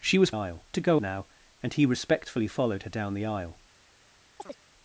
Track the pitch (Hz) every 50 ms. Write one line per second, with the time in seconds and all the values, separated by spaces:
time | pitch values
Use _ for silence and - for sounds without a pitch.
0 | - - - 190 185 - - 107 101 90 85 85 - _ - 185 170 180 165 147
1 | 104 95 95 98 98 _ _ _ _ _ _ _ - 120 - - 147 127 123 -
2 | - - 160 - - - - 127 110 104 - - 131 117 101 98 - 101 - 117
3 | 104 101 101 101 107 110 107 98 87 82 87 - _ _ _ _ _ _ _ _
4 | _ _ _ _ _ _ _ - - - - _ _ _ _ _